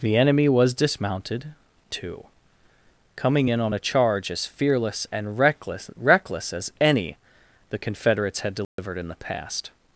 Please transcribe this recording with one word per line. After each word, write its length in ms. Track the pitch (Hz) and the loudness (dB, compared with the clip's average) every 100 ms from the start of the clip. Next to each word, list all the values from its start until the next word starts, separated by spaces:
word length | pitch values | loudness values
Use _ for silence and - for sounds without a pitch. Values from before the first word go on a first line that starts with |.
The 160 | 110 110 | 2 4
enemy 320 | 139 143 147 | 6 6 4
was 240 | 123 127 | 6 4
dismounted, 760 | 123 147 - 101 95 - 120 147 151 _ _ _ | 2 -2 0 -4 -6 -6 -8 -8 -18 _ _ _
too, 320 | - 90 - - _ _ _ _ _ _ _ _ | -10 -10 -12 -16 _ _ _ _ _ _ _ _
coming 340 | - 127 143 127 | -4 0 2 2
in 120 | 117 | 2
on 140 | 113 | 0
a 80 | 107 | -2
charge 500 | - 135 120 101 - | 0 2 2 2 -4
as 180 | 87 - | -8 -8
fearless 600 | - 143 131 113 - - | -2 0 2 0 -6 -8
and 280 | 107 104 107 | -6 -6 2
reckless 500 | 139 147 - 90 - - | 2 2 -10 -10 -12 -2
reckless 560 | 123 185 - 85 - | 4 4 2 -8 -6
as 180 | 87 - _ | -8 -10 _
any 380 | 151 135 85 - _ _ _ _ _ | 2 2 -2 -12 _ _ _ _ _
the 80 | 107 | -8
Confederates 600 | - 104 117 107 101 - | -6 0 2 2 0 -2
had 140 | 104 | -6
delivered 440 | 98 101 - 98 90 | -6 -8 -8 -8 -8
in 100 | 85 | -8
the 80 | - | -12
past. 540 | - - 73 - - _ _ | -8 -8 -8 -10 -12 _ _